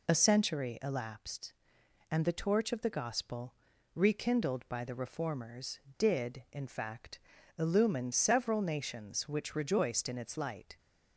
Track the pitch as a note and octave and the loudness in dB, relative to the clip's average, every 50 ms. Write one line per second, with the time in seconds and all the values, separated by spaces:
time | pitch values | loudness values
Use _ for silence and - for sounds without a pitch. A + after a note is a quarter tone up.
0 | _ - E3 - - - G#3 G#3+ G#3 - E3 C#3+ C3+ B2 A#2 - - C#3+ C3+ C3 | _ 2 4 6 6 6 6 6 4 2 -2 -2 -2 -4 -4 -6 -4 -4 -2 -2
1 | A2+ A2 G#2+ - _ - - - - - _ _ _ _ _ _ _ _ _ _ | -4 -4 -10 -10 _ -10 -10 -10 -12 -16 _ _ _ _ _ _ _ _ _ _
2 | _ _ D#3+ D#3+ D#3 E3+ E3+ - - G#3 G3+ G#3+ A3 - A#3+ A3 - A3+ - D3 | _ _ 0 2 4 2 0 2 0 2 2 2 2 0 -2 -2 -2 -2 -2 -2
3 | A#2+ A#2+ G#2+ - - - B2 A#2+ B2 C3 _ _ _ _ _ _ _ _ _ D#3 | -4 -4 -6 -6 -6 -6 -8 -6 -8 -10 _ _ _ _ _ _ _ _ _ 4
4 | F#3 G#3+ G#3 - - A#3 B3 A#3+ F#3 C#3 B2+ B2+ - _ B2 A#2+ B2 B2 B2 B2 | 4 4 4 2 0 2 2 2 2 2 0 -2 -4 _ -6 -6 -4 -6 -4 -6
5 | B2+ B2 - - E3 D#3+ D3+ C3 A#2 A2+ A#2 B2 C3 - - - _ C#3 C3+ _ | -6 -6 -4 -4 -2 -2 -2 -4 -6 -10 -12 -10 -10 -10 -10 -12 _ -20 -2 _
6 | G#3+ A3 F3+ C3+ A#2+ B2 B2+ C3 - _ - C#3+ C#3 B2 - - A2+ A2 A2 A#2 | 4 4 4 4 0 -4 -6 -12 -18 _ -8 -8 -8 -6 -6 -6 -6 -6 -8 -12
7 | - - - - _ - - - - - _ - E3 D#3+ E3+ G3+ A#3 A3+ E3 B2+ | -14 -18 -18 -18 _ -20 -20 -20 -20 -18 _ -2 0 4 6 6 6 6 2 0
8 | B2 B2 B2 - - - A3 B3+ B3 - A3 G#3+ G3+ E3+ D3+ D3 - - - A#2 | -2 0 0 0 4 4 4 2 4 0 0 0 0 0 -2 -2 -4 -6 -8 -10
9 | G#2+ G2 - - - - C#3+ D3+ - - - D3+ D3 C#3+ F#3 G#3+ E3 A#2+ A2 - | -12 -8 -6 -6 -6 -2 -4 -4 -4 -2 -4 -4 0 2 2 2 2 2 0 -4
10 | - - B2 B2 A2+ - - D#3 D3+ C3 G#2+ F#2 - _ - _ _ _ _ _ | -4 -4 -6 -6 -6 -6 -6 -6 -6 -6 -6 -10 -16 _ -20 _ _ _ _ _
11 | _ _ _ | _ _ _